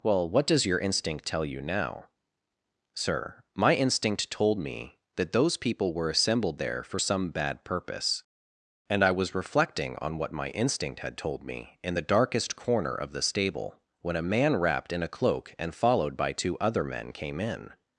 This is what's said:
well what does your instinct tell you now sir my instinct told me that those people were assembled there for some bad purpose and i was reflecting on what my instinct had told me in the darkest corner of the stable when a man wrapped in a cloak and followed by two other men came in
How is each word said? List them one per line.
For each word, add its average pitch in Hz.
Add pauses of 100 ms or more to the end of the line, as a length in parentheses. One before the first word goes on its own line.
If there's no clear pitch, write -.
well 95
what 117
does 156
your 90
instinct 95
tell 80
you 67
now 80 (880)
sir - (100)
my 117
instinct 120
told 107
me 82 (180)
that 90
those 147
people 101
were 82
assembled 98
there 64
for -
some 95
bad 71
purpose - (640)
and 101
i 95
was 92
reflecting 90
on 80
what 76
my 71
instinct 82
had 64
told 69
me 62
in 87
the 87
darkest 117
corner 95
of 69
the 69
stable 80 (220)
when 85
a 82
man 131
wrapped 82
in 87
a 82
cloak 82
and 82
followed 92
by 69
two 87
other 107
men 62
came 73
in 107 (280)